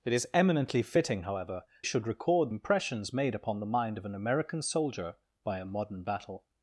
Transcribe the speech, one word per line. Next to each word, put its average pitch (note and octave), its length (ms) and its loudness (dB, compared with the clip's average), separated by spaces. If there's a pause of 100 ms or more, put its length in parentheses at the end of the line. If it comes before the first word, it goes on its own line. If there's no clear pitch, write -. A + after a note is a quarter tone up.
It A#2 100 2
is B2 200 2
eminently D#3+ 480 4
fitting, A2+ 420 2
however, F#2 400 -4 (180)
should A2+ 240 0
record D3+ 440 2
impressions G#2 640 -2
made C3 220 0
upon G#2 260 -4
the G2+ 60 -4
mind A2 320 -2
of G2+ 80 -10
an G2 80 -6
American C#3 480 -2
soldier A#2+ 540 -2 (280)
by F#2+ 140 -2
a F#2 80 -8
modern G2 380 -6
battle. G2+ 400 -6 (200)